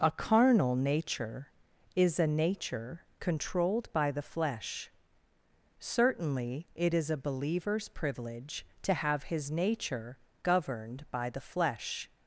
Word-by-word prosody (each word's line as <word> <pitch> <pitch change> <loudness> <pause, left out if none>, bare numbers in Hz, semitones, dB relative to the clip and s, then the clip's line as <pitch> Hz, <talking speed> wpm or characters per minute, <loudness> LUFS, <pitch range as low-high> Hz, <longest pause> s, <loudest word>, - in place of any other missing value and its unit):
"A 160 - +8
carnal 220 - +6
nature" 135 -2 -1 0.4
is 180 -3 +4
a 170 - +5
nature 155 - -1 0.2
controlled 180 +6 0
by 150 -2 +3
the 145 +1 -3
flesh. 145 -8 -3 0.9
Certainly 150 - +1
it 175 0 +1
is 160 -2 +2
a 155 - +1
believer's 160 +10 -2
privilege 125 -2 -5 0.2
to 190 - +3
have 150 -4 0
his 150 -4 -3
nature 150 - -2 0.2
governed 135 -7 0
by 125 0 -3
the - - -7
flesh. - - -2
150 Hz, 115 wpm, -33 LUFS, 130-175 Hz, 0.9 s, A